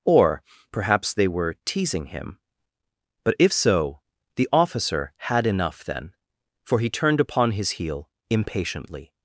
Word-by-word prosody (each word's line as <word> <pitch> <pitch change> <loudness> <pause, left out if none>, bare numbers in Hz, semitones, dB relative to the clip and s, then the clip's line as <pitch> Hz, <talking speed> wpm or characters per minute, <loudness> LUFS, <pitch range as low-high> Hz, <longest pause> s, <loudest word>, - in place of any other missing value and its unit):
Or - - +6 0.3
perhaps - - +1
they 100 - +3
were 85 -2 -3
teasing 170 - -2
him. - - -12 0.8
But - - +2
if - - +6
so, 70 0 +2 0.4
the 130 - +1
officer 155 - +2
had 120 -1 0
enough 95 -7 -1
then, 75 +9 -8 0.5
for 120 - +1
he 115 0 -1
turned 150 -2 +2
upon 120 -5 +2
his 100 -2 -1
heel 80 -4 -7 0.2
impatiently. 110 -2 -4
110 Hz, 135 wpm, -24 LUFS, 85-125 Hz, 0.8 s, Or